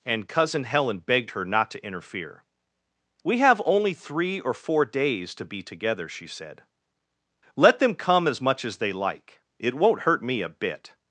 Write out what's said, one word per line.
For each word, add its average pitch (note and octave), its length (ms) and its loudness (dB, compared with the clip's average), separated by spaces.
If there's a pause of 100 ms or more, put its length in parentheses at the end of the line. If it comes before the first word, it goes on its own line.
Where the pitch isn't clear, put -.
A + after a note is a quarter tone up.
And A2+ 220 -4
Cousin D#3+ 360 0
Helen A#2+ 360 0
begged B2 320 0
her F#2+ 140 -4
not G#2+ 260 0
to - 140 -14
interfere. F#2 580 -12 (800)
"We G#3 160 0
have B3 260 6
only G3 280 4
three F3+ 460 -4
or B2+ 140 -2
four D3+ 320 2
days B2+ 500 -2
to F#2 100 -10
be F#2+ 160 -10
together," F2+ 480 -6
she - 180 -14
said. - 360 -16 (920)
"Let G3+ 240 8
them A#3 160 4
come F3 320 2
as B2+ 140 -2
much C3 240 0
as A2 120 -6
they G#2 140 -2
like. F#2 500 -6 (180)
It B2 160 -2
won't F#3+ 260 2
hurt E3 220 0
me A#2+ 180 -4
a E2 80 -6
bit." - 440 -8 (160)